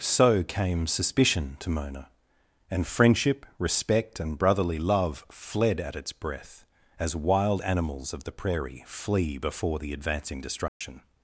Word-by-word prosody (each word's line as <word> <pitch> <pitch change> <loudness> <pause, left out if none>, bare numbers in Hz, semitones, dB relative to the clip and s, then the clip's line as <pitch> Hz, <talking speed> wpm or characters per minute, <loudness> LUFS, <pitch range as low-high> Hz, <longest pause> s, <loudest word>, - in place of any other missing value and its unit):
So 120 -7 +6
came 90 -2 -2
suspicion 85 - +3
to - - -8
Mona. 70 -4 -5 0.6
And 90 -3 -1
friendship, 120 - +5
respect 110 0 +1
and 80 -2 -4
brotherly 95 0 +2
love 90 -3 +1
fled 110 -1 -1
at - - -6
its - - -6
breath, - - -10 0.3
as 80 +1 -2
wild 95 +4 +2
animals 80 -8 -2
of - - -9
the - - -8
prairie 70 -10 -4
flee 90 -9 -2
before 80 +4 -3
the 75 -1 -8
advancing 70 -1 -4
destruction. 65 -1 -7
85 Hz, 140 wpm, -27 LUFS, 75-100 Hz, 0.6 s, So